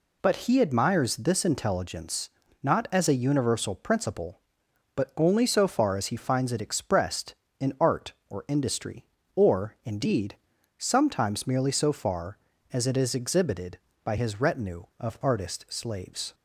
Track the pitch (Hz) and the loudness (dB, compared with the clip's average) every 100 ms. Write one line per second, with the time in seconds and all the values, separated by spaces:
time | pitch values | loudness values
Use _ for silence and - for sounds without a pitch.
0 | _ _ 196 175 - 262 196 120 143 190 | _ _ 0 0 2 2 4 4 4 4
1 | 131 - 113 185 190 139 113 90 92 87 | 2 0 0 2 2 0 0 -2 -4 -8
2 | 80 - - _ _ _ 135 185 - 185 | -8 -8 -8 _ _ _ 0 0 2 0
3 | 160 135 123 143 117 113 - 95 - 220 | 2 2 2 2 2 0 -2 -8 0 0
4 | - - 85 - _ _ _ _ _ - | 0 -6 -10 -12 _ _ _ _ _ -4
5 | 131 - 165 208 247 214 190 - 104 98 | -4 2 2 4 2 2 2 2 0 0
6 | - 120 - 127 127 117 107 - - 190 | -4 -6 -2 0 0 -4 -4 -8 2 2
7 | 92 - - - _ _ 135 135 160 95 | 2 -6 -10 -20 _ _ -4 2 2 2
8 | - _ _ 101 - 143 90 - 101 92 | -6 _ _ -12 -4 -2 -2 -4 -8 -14
9 | _ _ _ - 196 98 107 _ - 104 | _ _ _ 4 4 4 -2 _ -10 -4
10 | 214 170 101 - _ _ _ _ - 254 | 0 0 -2 -10 _ _ _ _ 0 2
11 | 294 - 107 107 - 131 139 - 151 143 | 2 2 -2 -2 -2 0 0 0 0 0
12 | 104 87 85 - _ _ _ 123 127 131 | -4 -4 -8 -14 _ _ _ -2 0 0
13 | 127 131 123 175 180 90 90 - _ _ | 0 -2 0 0 0 -4 -8 -14 _ _
14 | - 110 117 101 143 143 98 85 - _ | -6 -2 -2 0 -2 0 -6 -8 -14 _
15 | 113 - 139 117 82 - - - 120 98 | -8 -4 -2 0 -2 -10 -10 -10 -8 -8
16 | - - - _ | -8 -10 -12 _